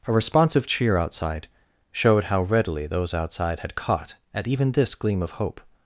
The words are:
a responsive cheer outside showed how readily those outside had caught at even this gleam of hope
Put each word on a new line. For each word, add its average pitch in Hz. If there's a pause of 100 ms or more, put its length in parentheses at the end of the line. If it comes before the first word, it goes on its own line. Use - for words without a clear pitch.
a 120
responsive 139
cheer 110
outside 80 (440)
showed 107
how 98
readily 90
those 87
outside 85
had -
caught - (180)
at 104
even 135
this 123
gleam 101
of 85
hope - (240)